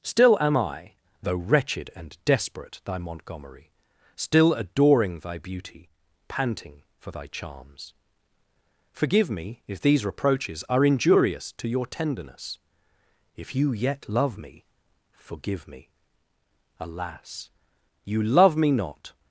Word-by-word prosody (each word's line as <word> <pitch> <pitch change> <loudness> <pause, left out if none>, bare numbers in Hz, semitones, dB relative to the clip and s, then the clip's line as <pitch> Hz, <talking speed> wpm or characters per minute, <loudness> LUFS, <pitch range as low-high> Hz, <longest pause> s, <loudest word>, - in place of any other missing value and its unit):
Still 235 -2 +6
am 150 -2 +3
I, 120 - -4 0.3
though 90 - -2
wretched 120 +12 0
and 85 -5 -15
desperate, - - -1
thy 95 - -5
Montgomery; 80 -5 -13 0.4
still 160 +1 +5
adoring 115 - +3
thy 85 +1 -9
beauty, 90 -2 -12 0.4
panting 115 - -5 0.2
for - - -13
thy - - -11
charms. 70 0 -12 1.0
Forgive 210 0 +2
me 110 +4 -8
if 100 -2 -8
these 145 -3 +4
reproaches 130 - -1
are 125 +2 +3
injurious 140 -3 +3
to - - -8
your 125 +2 -2
tenderness. 125 - -7 0.8
If - - -12
you 140 +1 +2
yet 130 +4 -3
love 120 +1 0
me, 110 - -17 0.5
forgive 95 -6 -9
me. 65 -2 -18 0.9
Alas! 85 0 -10 0.5
you 110 +2 -2
love 155 - +6
me 155 -2 +3
not! 100 - -4
110 Hz, 120 wpm, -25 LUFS, 85-140 Hz, 1.0 s, Still